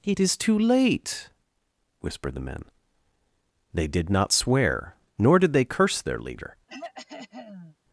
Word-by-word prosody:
"It 200 -1 -3
is 190 -2 +2
too 220 -1 +1
late," 250 +3 0 0.7
whispered 70 -1 -9
the 65 - -10
men. 65 0 -12 1.1
They 80 -3 -3
did 85 +5 -4
not 100 +1 +1
swear, 130 +1 +1 0.2
nor 140 - +5
did 185 -5 +2
they 135 -3 +3
curse 190 +8 0
their - - -6
leader. - - -14
140 Hz, 130 wpm, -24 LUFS, -, 1.1 s, nor